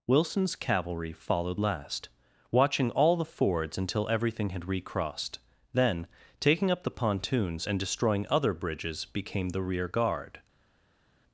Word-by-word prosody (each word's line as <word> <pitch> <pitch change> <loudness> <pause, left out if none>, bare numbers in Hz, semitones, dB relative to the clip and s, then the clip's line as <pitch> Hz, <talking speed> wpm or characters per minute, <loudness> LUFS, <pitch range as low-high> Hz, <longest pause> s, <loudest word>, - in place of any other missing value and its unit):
Wilson's 165 +8 +3
cavalry 85 -7 -1
followed 90 +3 -2
last, 105 -8 -2 0.5
watching 135 0 +5
all 160 +7 +5
the 165 - -1
fords 80 - 0
until 95 +3 -1
everything 115 -2 0
had 90 -2 -7
recrossed; 95 -1 -3 0.3
then 115 -10 +2 0.3
taking 165 +6 +4
up 180 0 -1
the - - -3
pontoons 105 -5 0
and 100 -2 0
destroying 100 +2 +1
other 145 -6 +3
bridges, 80 -2 -5
became 100 -2 -4
the 95 +1 -2
rear 90 -1 -2
guard. 115 +6 -2
105 Hz, 130 wpm, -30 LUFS, 90-125 Hz, 0.5 s, watching